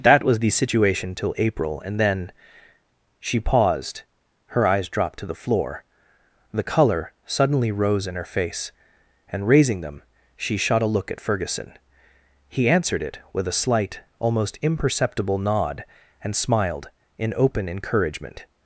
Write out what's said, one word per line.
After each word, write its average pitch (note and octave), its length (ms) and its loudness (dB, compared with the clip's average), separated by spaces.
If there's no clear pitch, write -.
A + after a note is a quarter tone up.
That C3+ 220 8
was A#2 160 2
the A2 100 2
situation G2+ 640 2
till F#2 240 -4
April D#2 440 -2
and G#2 180 -6
then," F#2+ 320 0
She - 200 -2
paused, G2 600 2
her A#2 180 2
eyes F#2+ 240 2
dropped F2+ 300 -2
to G2 80 -10
the - 80 -6
floor. F2+ 480 -2
The G#2+ 120 -2
color G2 500 2
suddenly C3+ 440 0
rose G2+ 360 0
in F2+ 80 -8
her F2 100 -6
face - 460 -4
and G2+ 160 -4
raising B2 340 4
them D2 200 -12
she - 220 -4
shot A2+ 240 0
a A2+ 60 0
look G#2+ 240 0
at - 100 -6
Ferguson. - 520 -4
He B2+ 200 0
answered C3 360 0
it - 160 -10
with F#2+ 160 -2
a F2 60 -2
slight, A2+ 460 0
almost A2+ 460 -2
imperceptible B2+ 720 0
nod G2 480 -2
and G#2 120 -6
smiled F#2 540 -2
in A2+ 180 -2
open A2+ 320 2
encouragement. E2+ 760 -4